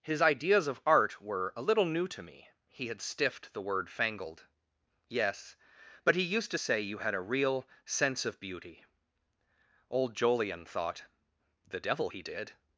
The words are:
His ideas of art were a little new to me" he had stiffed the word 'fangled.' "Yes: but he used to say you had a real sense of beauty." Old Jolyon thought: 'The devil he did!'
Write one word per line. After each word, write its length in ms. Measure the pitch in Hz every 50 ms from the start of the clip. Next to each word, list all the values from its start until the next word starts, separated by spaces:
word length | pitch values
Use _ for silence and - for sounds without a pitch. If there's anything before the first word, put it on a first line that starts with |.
His 200 | _ 156 156 151
ideas 460 | 165 160 147 120 135 180 202 208 160
of 140 | 143 127 - _
art 360 | 151 160 135 107 101 - -
were 320 | 101 104 104 92 92 95 -
a 60 | 113
little 240 | 131 190 220 214 190
new 220 | 170 160 165 180
to 160 | 185 - - 90
me" 260 | 80 - - - - _ _ _
he 200 | _ _ - 131
had 140 | 113 113 104
stiffed 520 | - - - - 147 127 - - - - -
the 80 | 107
word 260 | 95 101 98 95 90
'fangled.' 600 | - - - 117 113 110 98 92 80 80 - - _ _ _ _ _ _ _ _ _ _ _ _
"Yes: 480 | _ 117 120 107 101 - - - - - _ _ _ - - - - - - _
but 120 | 175 165
he 80 | 180 185
used 260 | 170 190 226 - -
to 60 | -
say 260 | 160 - - 120 107
you 180 | 107 98 107 101
had 160 | 110 110 101
a 180 | 95 92 101
real 340 | 123 135 139 135 135 131 123 _ - _ _
sense 400 | - - - 147 135 131 - -
of 140 | 120 - _
beauty." 460 | - 92 92 87 - 87 80 - - _ _ _ _ _ _ _ _ _ _ _ _ _ _ _ _ _ _ _ _ _
Old 240 | 120 131 131 120 107
Jolyon 520 | - 120 117 123 120 107 98 87 85 85
thought: 360 | - - 95 85 85 87 - - _ _ _ _ _ _ _ _ _ _ _ _
'The 140 | - - 90
devil 320 | - 95 131 156 110
he 160 | 90 90 95 85
did!' 300 | - 78 95 107 - - _ _ _ _